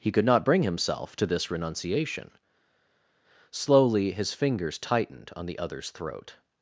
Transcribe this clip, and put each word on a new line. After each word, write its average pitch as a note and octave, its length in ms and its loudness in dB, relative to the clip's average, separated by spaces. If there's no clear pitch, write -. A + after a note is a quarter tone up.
He A2 100 0
could G#2+ 140 2
not B2 180 6
bring E3 200 4
himself - 540 -4
to G2+ 100 0
this E2+ 240 -2
renunciation; E2+ 800 -4
slowly A#2 600 4
his F#2+ 220 -4
fingers G2+ 440 -2
tightened G2+ 560 -4
on F2 120 -10
the F2 120 -8
other's E2 340 -8
throat. - 440 -12